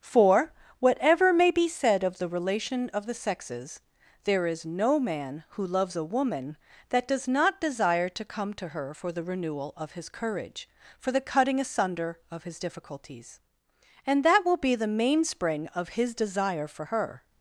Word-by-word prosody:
For, 225 +6 +6 0.3
whatever 325 +9 +6
may 355 0 +7
be 345 0 +3
said 230 - +2
of 185 0 -1
the 180 - -3
relation 205 +8 -2
of 205 0 -4
the 240 - -4
sexes, 150 - -7 0.4
there 190 -4 +2
is 165 0 -4
no 215 - +2
man 150 - -4
who 200 -2 -5
loves 190 0 -1
a 160 -2 -4
woman 190 - -3 0.3
that 250 0 +1
does 270 -1 -1
not 330 +10 +3
desire 180 - +1
to 220 +4 -8
come 210 -1 -6
to 180 -4 -9
her 145 -2 -8
for 175 +3 -7
the 170 -1 -6
renewal 155 -6 -5
of 155 -2 -9
his 170 -2 -10
courage, 230 - -7 0.3
for 260 - -3
the 270 +1 +2
cutting 265 0 +2
asunder 170 -10 -2
of 165 +1 -11
his 170 -2 -11
difficulties. 140 -7 -11 0.7
And 275 +1 +3
that 395 +5 +8
will 355 0 +4
be 260 -6 +1
the 225 -1 -2
mainspring 215 - +1
of 175 +3 -6
his 235 0 0
desire 195 -8 -2
for 155 +1 -10
her. 225 +6 -4
200 Hz, 175 wpm, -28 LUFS, 170-260 Hz, 0.7 s, that